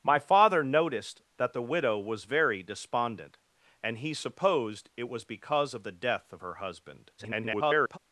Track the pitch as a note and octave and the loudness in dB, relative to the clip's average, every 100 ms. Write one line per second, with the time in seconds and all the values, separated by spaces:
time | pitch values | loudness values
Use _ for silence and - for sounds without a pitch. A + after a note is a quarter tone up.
0 | C3+ C#3+ - G3 G#3+ F3+ C3+ D3 E3 A#2 | 4 2 6 6 8 6 4 2 2 -2
1 | - - _ _ B2 B2 A#2+ E3+ C3+ G#2 | -8 -16 _ _ -2 -2 -2 0 0 0
2 | G2+ G#2+ G2 D3 D3 G2+ F2+ G2+ - A#2+ | -2 -6 -2 2 2 0 -6 -12 -4 -2
3 | A#2+ G2+ D2 _ _ _ _ _ A2 A2+ | -2 -4 -14 _ _ _ _ _ -8 -6
4 | D3+ D3 C3 - F#3+ E3 A2 G#2 - - | -6 -6 -8 0 2 2 -2 -8 -16 -10
5 | A#2+ A#2+ - G#2+ - D3 C#3+ A#2 G#2 F2 | -8 -8 -10 -14 -2 -2 0 -6 -12 -4
6 | B2 G#2 _ F2 F2+ E2 F#2+ F2 - C#2+ | -2 -2 _ -12 -12 -8 -10 -10 -18 -20
7 | - _ G#2+ A2 A2+ G#2 D3 D3+ C3+ - | -20 _ -8 -6 -4 -2 2 2 0 -4
8 | _ | _